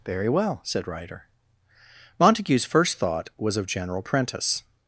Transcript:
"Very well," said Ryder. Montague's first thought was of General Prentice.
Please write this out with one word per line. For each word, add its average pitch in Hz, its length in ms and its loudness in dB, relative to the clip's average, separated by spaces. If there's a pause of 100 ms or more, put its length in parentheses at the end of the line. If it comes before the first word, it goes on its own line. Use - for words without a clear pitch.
"Very 98 240 -2
well," 180 340 0
said - 240 -4
Ryder. 85 400 -12 (920)
Montague's 180 460 6
first - 320 2
thought 85 400 -2
was 107 200 -2
of 98 100 -2
General 90 360 -4
Prentice. - 600 -2 (240)